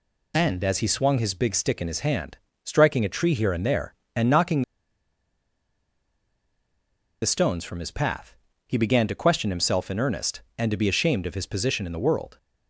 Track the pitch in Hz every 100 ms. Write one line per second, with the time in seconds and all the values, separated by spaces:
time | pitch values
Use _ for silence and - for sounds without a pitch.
0 | _ _ _ 156 170 92 95 95 107 -
1 | 135 135 110 - 120 - - - 85 78
2 | 147 117 69 - _ _ - - 151 135
3 | 101 - 175 123 107 87 107 110 - _
4 | _ - 117 147 175 151 123 _ _ _
5 | _ _ _ _ _ _ _ _ _ _
6 | _ _ _ _ _ _ _ _ _ _
7 | _ _ 110 - 175 87 - 87 80 -
8 | 143 - - - _ _ _ 120 110 123
9 | 110 98 170 165 104 90 - 92 - 98
10 | 135 80 - - - - 113 104 104 87
11 | 170 113 87 95 - 98 120 - 90 82
12 | 127 143 - - _ _